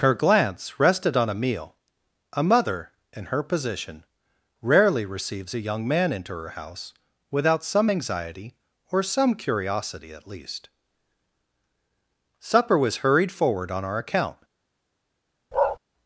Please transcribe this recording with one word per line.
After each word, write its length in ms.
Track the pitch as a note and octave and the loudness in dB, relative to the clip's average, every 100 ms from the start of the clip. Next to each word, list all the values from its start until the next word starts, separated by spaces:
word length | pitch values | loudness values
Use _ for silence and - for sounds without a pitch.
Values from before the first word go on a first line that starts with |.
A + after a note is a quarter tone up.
Her 140 | C3+ | 2
glance 640 | A#2+ D#3+ G#3 A2+ F#2 - - | 2 4 4 2 -4 -16 2
rested 360 | D3+ F#3+ D#3+ | 2 4 0
on 140 | B2+ A2+ | 2 0
Emile. 460 | G2+ B2 F#2+ D#2+ _ _ _ _ _ _ | 0 -2 -2 -8 _ _ _ _ _ _
A 80 | - | -2
mother, 500 | E3 A#3+ E3 F2+ E2 _ _ | 2 4 2 -4 -8 _ _
in 100 | - | -14
her 180 | G2 C3 | -4 -4
position, 600 | D3+ E3+ C3 F#2+ - D#2 _ _ _ _ _ _ | -2 -4 -2 -6 -8 -14 _ _ _ _ _ _
rarely 460 | A2+ D#3+ G#3 C3+ | 2 4 4 2
receives 480 | G2+ F#2+ - G2 F#2 | -4 -6 -6 -8 -6
a 60 | A#2+ | -6
young 280 | G#2+ G#2+ A2+ | -4 -4 0
man 240 | D#3 F#3 | 0 0
into 220 | G2+ - | -2 -6
her 160 | F2 E2 | -10 -8
house 460 | D#2+ D#2 F2 - _ _ _ _ | -10 -12 -12 -16 _ _ _ _
without 340 | C#3+ D3+ D#3+ | 0 2 0
some 240 | - G3+ | 2 2
anxiety 680 | A3 G3 - F2+ E2 F2+ A2 _ _ _ _ | 2 0 -2 -6 -6 -10 -16 _ _ _ _
or 100 | F#3 | -2
some 320 | F#3 - C4+ | 0 2 2
curiosity 760 | A3 - G#2+ F#2+ G#2 - E2+ D#2+ | 2 0 0 0 -2 -4 -12 -14
at 120 | D#2 | -18
least. 440 | F#2+ F#2+ C2 - - _ _ _ _ _ _ _ _ _ _ _ _ _ _ _ _ _ | -14 -14 -12 -14 -16 _ _ _ _ _ _ _ _ _ _ _ _ _ _ _ _ _
Supper 400 | - A3+ A#3 F3 | 2 2 6 4
was 200 | B2 - | 4 2
hurried 340 | C3+ D3 F#3+ | 4 4 2
forward 400 | - D3 F#2+ F2+ | 0 0 0 -4
on 100 | F#2+ | -4
our 160 | F#2+ G#2+ | -4 -6
account. 400 | - F#3+ G#2 - _ _ _ _ _ _ _ _ _ _ _ C5 C#5 - _ _ | -2 -2 -2 -8 _ _ _ _ _ _ _ _ _ _ _ 0 0 0 _ _